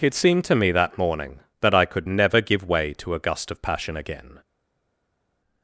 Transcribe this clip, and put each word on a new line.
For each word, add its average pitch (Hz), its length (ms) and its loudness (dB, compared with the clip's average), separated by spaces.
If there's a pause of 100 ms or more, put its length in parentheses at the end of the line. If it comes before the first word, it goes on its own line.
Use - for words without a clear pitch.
It 143 140 0
seemed 180 300 2
to 170 100 2
me 101 160 2
that 87 260 0
morning 76 440 -4 (200)
that 104 140 4
I 90 100 6
could 87 240 -8
never 98 340 2
give 101 240 -2
way 80 340 -2
to 87 160 -6
a 80 40 -4
gust - 320 -6
of - 100 -10
passion 80 360 -6
again. - 420 -12 (1200)